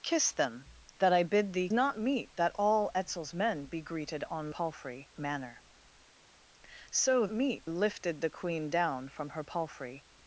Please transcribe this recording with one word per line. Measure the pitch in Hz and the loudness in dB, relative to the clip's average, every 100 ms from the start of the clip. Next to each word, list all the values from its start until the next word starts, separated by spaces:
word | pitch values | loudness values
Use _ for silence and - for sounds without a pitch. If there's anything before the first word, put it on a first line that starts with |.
Kiss | - 330 - | 2 2 2
them | - 135 117 135 - - - | 2 0 0 -16 -20 -20 2
that | 185 | 6
I | 180 | 6
bid | 175 208 202 | 6 2 2
thee | 185 180 | 0 2
not | 220 277 214 | 4 2 2
meet | 226 269 113 - | 0 0 -2 0
that | 170 | 0
all | - 208 214 208 | 4 4 4 2
Etzel's | 185 185 180 151 | -2 -4 -6 -6
men | 170 220 165 | 0 0 0
be | 139 165 | -4 -8
greeted | 156 165 147 151 | -6 -6 -4 -6
on | 147 160 151 | -6 -6 -6
palfrey | 147 165 - 135 123 143 - | -4 -4 -4 -10 -10 -14 -6
manner." | 143 143 123 117 - - - - - - - - - - - - - | -4 -4 -6 -14 -20 -20 -20 -20 -20 -20 -20 -20 -20 -20 -20 -20 -6
So | - - 254 202 | 0 4 4 4
meet | 220 277 185 - | 2 0 0 -4
lifted | 170 202 - 175 151 | 0 0 0 -4 0
the | 156 | -2
queen | - 175 165 151 | -2 -4 -2 0
down | 170 170 131 135 | 2 2 0 -6
from | - 147 | -8 -6
her | 160 | -6
palfrey. | 147 170 160 - 123 139 - - | -4 -4 -4 -6 -10 -10 -18 -20